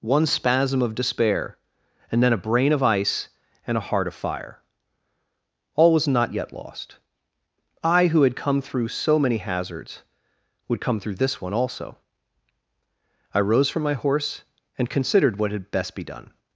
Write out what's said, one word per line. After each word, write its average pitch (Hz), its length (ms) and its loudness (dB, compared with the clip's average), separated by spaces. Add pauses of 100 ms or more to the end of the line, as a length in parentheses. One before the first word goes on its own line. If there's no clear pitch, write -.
One 139 240 2
spasm 131 560 0
of 113 140 -2
despair, 110 640 -2 (540)
and 120 120 2
then 123 100 4
a 113 40 0
brain 120 360 0
of 135 80 0
ice 104 480 -2 (360)
and 117 120 -2
a 107 40 0
heart 98 260 -2
of 85 80 -8
fire. - 460 -8 (1120)
All 165 180 6
was 156 140 2
not 123 260 2
yet 98 180 -6
lost. - 460 -14 (880)
I 175 240 4
who 156 160 4
had 127 120 4
come 139 260 0
through 123 260 -2
so 156 320 2
many 127 180 2
hazards 90 640 -6 (680)
would 120 140 -2
come 113 180 -2
through 101 160 -6
this 131 240 -4
one 92 140 -6
also. 120 440 -4 (1400)
I 101 80 2
rose 113 280 2
from 156 140 -2
my 147 100 0
horse 139 500 -2 (320)
and 120 140 -2
considered 135 480 2
what 104 140 0
had 101 180 -6
best 92 240 -4
be 92 100 -8
done. 62 300 -12 (220)